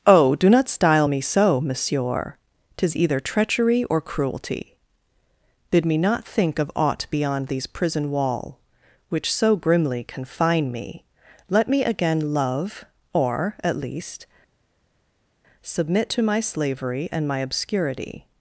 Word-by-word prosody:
"Oh, 155 -9 +9
do 185 +4 +5
not 255 +4 +7
style 155 -9 +4
me 140 -2 0
so, 190 0 +3
monsieur; 130 -3 -2 0.4
'tis 175 -4 0
either 155 -5 +2
treachery 230 - +2
or 160 -6 0
cruelty. 140 -3 -5 1.0
Bid 170 -2 +4
me 160 -1 +2
not 200 +8 +1
think 165 -9 -1
of 150 -1 -1
aught 150 -2 0
beyond 140 -3 -1
these 135 -2 -4
prison 155 -5 -3
wall, 135 -4 -3 0.5
which 160 - -1
so 220 -1 +3
grimly 160 -8 +1
confine 150 +4 -1
me; 120 -1 -10 0.4
let 215 +4 +3
me 275 0 +3
again 160 -9 0
love, 145 +8 -2 0.3
or, - - 0
at - - 0
least, - - -9 1.4
submit 175 +6 -1
to 240 - +1
my 215 0 +1
slavery 135 - -3
and 160 -3 -2
my 140 -1 -2
obscurity." 135 +3 -4
155 Hz, 135 wpm, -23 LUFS, 135-190 Hz, 1.4 s, Oh